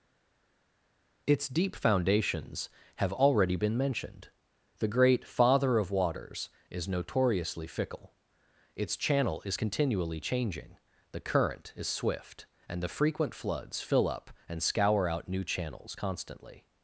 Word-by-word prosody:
Its 145 -1 +3
deep 175 +8 0
foundations 100 0 +1 0.3
have 95 -2 0
already 100 -5 +4
been 105 +4 0
mentioned. 135 0 -3 0.5
The 110 - 0
great 125 +3 +5
"Father 130 0 +4
of 100 -4 0
Waters" 95 -4 -2 0.2
is 90 0 -5
notoriously 90 - 0
fickle; 80 - -7 0.6
its - - -2
channel 140 -4 +1
is 100 - 0
continually 100 - 0
changing, 125 0 -3 0.3
the - - -8
current - - 0
is - - -6
swift, - - -3 0.2
and 85 0 -5
the 90 - -2
frequent 155 0 0
floods - - -4
fill - - +3
up - - -6 0.2
and 85 0 -5
scour 100 -3 +3
out 85 +2 -4
new 95 +1 -2
channels 85 -2 -5
constantly. 95 -4 -8
105 Hz, 130 wpm, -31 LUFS, 90-130 Hz, 0.6 s, great